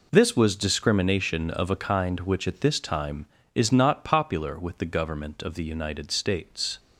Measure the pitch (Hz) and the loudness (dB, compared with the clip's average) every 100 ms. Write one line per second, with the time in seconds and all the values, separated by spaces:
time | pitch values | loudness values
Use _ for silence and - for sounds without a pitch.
0 | _ 165 - - 110 92 98 - - 104 | _ 6 6 6 4 4 -2 2 2 4
1 | 92 95 - 80 82 - 90 117 - 98 | 4 2 0 -2 -2 -2 -2 -2 0 0
2 | 90 90 87 92 - - 147 - - 80 | 0 -4 -2 -2 -2 -2 -2 -2 -4 -6
3 | 73 73 - _ _ - 113 127 135 - | -4 -8 -12 _ _ -2 2 4 4 0
4 | - 160 151 82 76 71 87 - 85 85 | 0 0 0 -4 -4 -6 -8 -6 -4 -2
5 | 80 76 76 73 90 82 80 80 78 73 | -2 -6 -8 -8 -10 -6 -6 -6 -6 -8
6 | 73 - - 90 - - - - _ | -6 -4 -2 -4 -6 -8 -8 -8 _